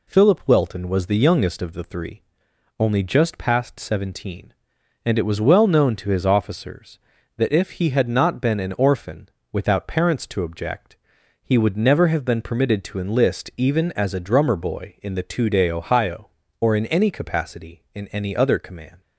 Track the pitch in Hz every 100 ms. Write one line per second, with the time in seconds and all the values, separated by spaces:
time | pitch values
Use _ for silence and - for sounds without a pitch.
0 | _ 190 208 185 - 110 90 90 90 95
1 | 92 107 139 175 92 - 87 87 85 87
2 | 82 101 _ _ _ _ _ _ 113 101
3 | 95 139 170 - - 120 123 - - 104
4 | 98 92 101 87 - _ _ _ _ _
5 | 117 117 101 104 107 190 220 160 139 107
6 | 101 92 95 101 - 92 - - - -
7 | _ _ _ - 113 156 190 - 170 131
8 | 120 120 165 123 120 104 95 - 135 139
9 | - 85 90 _ _ 104 104 98 - -
10 | 170 151 - - 85 80 82 87 _ _
11 | _ _ _ _ _ 123 110 101 117 147
12 | 170 160 123 117 - 120 131 104 - 98
13 | 92 113 107 - - - 127 147 175 -
14 | 101 92 87 123 151 92 85 - 95 _
15 | 101 92 - - 113 98 87 82 - 123
16 | 101 85 - _ _ _ 113 107 110 170
17 | 208 - - 85 80 85 82 80 _ 101
18 | 101 104 101 98 135 101 - 87 76 -
19 | _